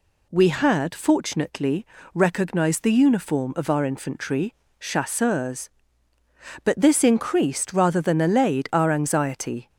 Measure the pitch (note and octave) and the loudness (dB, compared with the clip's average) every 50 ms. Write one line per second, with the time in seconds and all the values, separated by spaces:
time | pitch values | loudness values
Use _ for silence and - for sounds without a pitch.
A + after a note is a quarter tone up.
0 | _ _ _ _ _ _ - F3 F#3+ F3 D3 - C#4 D4 G#3+ D3 C3+ E3+ - - | _ _ _ _ _ _ 2 4 4 4 4 2 2 2 2 2 0 -4 -6 -2
1 | - - - - - - - D#3 C#3+ - - - C#3 C#3 C#3 F#3+ - _ - - | 2 2 2 2 0 -4 -4 -4 -4 -4 -6 -4 -2 -2 -2 -2 -6 _ -20 -20
2 | - - _ E3+ F#3+ F3+ - - F#3+ F3 - F3 D#3+ D#3+ E3 - - A3+ A3 A#3+ | -20 -10 _ 2 2 2 2 -2 -4 -2 0 0 0 0 0 0 0 2 4 4
3 | C#4 C#4+ A#3+ F#3+ - - D#3 C#3 C3 B2+ C3+ E3+ C#3+ - D3+ D3 C#3+ C3+ C3+ - | 6 4 4 2 0 -2 -2 -2 -2 -4 -4 -4 -2 0 0 0 0 -2 -4 -6
4 | - D3 - - - - C#3 C3+ F3 A#3 _ _ _ _ _ _ - - - D#3+ | -8 -10 -8 -8 -6 -4 -2 -2 -2 -4 _ _ _ _ _ _ -12 -4 -4 -4
5 | C3+ - - - A#3 A#3+ G#3 C#3+ B2+ B2+ B2+ - - - _ _ _ _ _ _ | -4 -2 -4 -2 0 0 0 -2 -4 -6 -8 -10 -14 -16 _ _ _ _ _ _
6 | _ _ _ _ _ _ _ _ - - - - _ G#3+ - - G#3 D4+ D4 - | _ _ _ _ _ _ _ _ -20 -20 -20 -4 _ -2 0 4 4 2 4 4
7 | - A#3+ A#3 A3 - - - F4+ F#3 C#3 C3 - - - - F#3+ F#3 F3+ E3+ F3+ | 4 4 4 2 0 0 0 0 0 0 -2 -6 -8 -2 0 2 2 2 2 0
8 | D#3 F#3 E3 D#3+ D#3+ E3 G3 B3+ C4+ G#3 C#3 C3 C#3 - - E3 D#3+ D#3+ D3+ D3 | 0 0 0 2 2 2 2 2 2 0 0 -2 -4 -2 0 0 0 2 0 0
9 | D3+ C#3+ - D#3 D3 C3+ C3 _ - C3 A#2+ A#2+ - _ _ | 0 0 0 -2 -2 -2 -6 _ -10 -10 -10 -10 -12 _ _